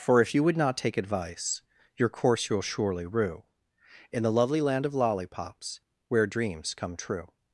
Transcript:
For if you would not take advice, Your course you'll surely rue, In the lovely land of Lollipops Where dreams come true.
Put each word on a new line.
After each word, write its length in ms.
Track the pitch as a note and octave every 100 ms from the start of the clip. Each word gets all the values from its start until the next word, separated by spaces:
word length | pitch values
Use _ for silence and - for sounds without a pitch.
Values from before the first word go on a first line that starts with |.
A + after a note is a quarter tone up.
For 180 | - B2
if 140 | A2
you 80 | C#3+
would 160 | D#3+ E3
not 200 | C#3+ B2+
take 200 | A#2+ A2
advice, 640 | G2 G2+ E2+ E2+ - - _ _ _
Your 140 | - A#2+
course 400 | - B2+ A2+ -
you'll 140 | G#2
surely 420 | - - G#2 F2
rue, 380 | F2 A2+ G2 D#2 _ _ _ _ _ - -
In 120 | B2
the 80 | A2+
lovely 280 | A2+ B2 D#3
land 240 | C#3+ C3 C#3+
of 80 |
Lollipops 840 | C#3 A#2+ G2+ F2+ - F2+ - - - _ _ _
Where 180 | A#2 G#2
dreams 480 | A#2 A2+ D#2+ -
come 220 | - F#2+ F2
true. 380 | - F#2+ E2 _ _